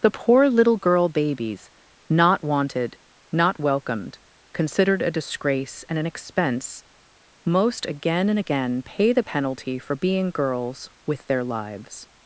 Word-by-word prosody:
The 220 - +6
poor 255 +6 +5
little 230 -2 +5
girl 180 -2 +3
babies, 140 - -3 0.4
not 170 +3 +5
wanted, 140 -5 -2 0.3
not 170 +2 +2
welcomed, 135 -7 -2 0.3
considered 190 +4 +1
a 170 - 0
disgrace 140 -4 -3
and 165 -1 -3
an 155 - -2
expense, 135 -6 -3 0.6
most 190 +8 +1
again 165 +4 -1
and 210 0 +2
again 130 -9 -1
pay 215 - +2
the 250 -1 +2
penalty 135 - -4
for 145 +3 -5
being 185 +4 0
girls 130 -4 -4 0.2
with 150 -4 -5
their 130 -2 0
lives. 105 -4 -8
150 Hz, 135 wpm, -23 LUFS, 130-185 Hz, 0.6 s, The